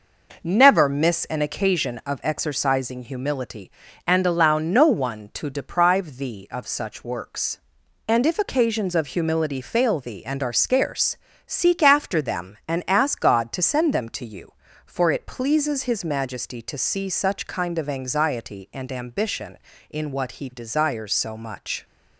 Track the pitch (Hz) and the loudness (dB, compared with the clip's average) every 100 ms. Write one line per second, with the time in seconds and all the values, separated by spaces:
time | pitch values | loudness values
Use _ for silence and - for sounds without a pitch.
0 | _ _ _ - 165 202 277 190 143 143 | _ _ _ -10 0 8 8 8 4 4
1 | 160 170 - 156 147 - 196 170 131 120 | 2 2 -4 -2 -2 0 0 2 -2 -4
2 | - 143 139 151 156 139 139 135 127 127 | -6 -4 -2 -2 -4 0 2 2 0 -8
3 | 120 131 135 139 123 110 92 _ - - | -8 -4 -2 -2 -6 -8 -14 _ -20 -8
4 | - 185 180 170 156 156 160 208 311 175 | 0 2 2 4 4 4 2 6 6 4
5 | 127 110 104 - 147 139 - - 175 190 | 0 -4 -12 -8 -6 -6 -4 2 4 2
6 | 175 127 135 104 - 127 120 - 107 - | -2 -8 -6 -8 -8 -8 -6 -6 -6 -8
7 | 120 120 - - - - _ _ _ _ | -8 -8 -8 -8 -6 -8 _ _ _ _
8 | - 233 277 330 403 269 233 220 190 165 | 0 2 2 0 -2 2 0 0 0 0
9 | 147 175 160 160 156 135 - 233 254 160 | 0 -2 0 0 0 -4 -2 0 2 0
10 | 127 101 117 135 127 117 - 262 - - | -4 -10 -8 -4 -2 -2 0 0 0 -2
11 | - - _ _ _ - 349 349 285 294 | -4 -4 _ _ _ 2 2 6 6 6
12 | - 170 123 92 90 104 - 170 - 196 | 2 -2 0 -2 -4 -12 -4 -4 2 2
13 | 285 - 151 120 120 - - 294 339 156 | 2 2 4 4 0 -4 0 2 2 0
14 | 113 - 120 101 65 _ _ - _ - | -2 -8 -10 -10 -14 _ _ -20 _ 2
15 | 175 139 - - 262 302 285 277 - 226 | 2 2 -4 -4 2 2 2 -2 -2 -2
16 | 165 139 135 127 - 120 - - - 196 | 0 -2 -2 -6 -8 -10 -8 -6 -4 -2
17 | 196 - 190 196 - - 175 165 143 135 | -4 -2 -2 -2 -6 -4 -2 -2 -2 -4
18 | 127 147 156 120 - 98 95 135 131 127 | -2 0 0 -2 -6 -12 -10 -10 -8 -8
19 | 123 123 214 - 92 - - - _ 151 | -6 -4 -2 -4 -8 -14 -20 -20 _ -6
20 | 151 135 127 - 135 117 113 151 156 117 | -4 -4 -4 -6 -10 -8 -4 0 0 -2
21 | 107 - 117 110 113 101 - - - _ | -4 -4 -4 -6 -8 -10 -8 -8 -10 _
22 | _ | _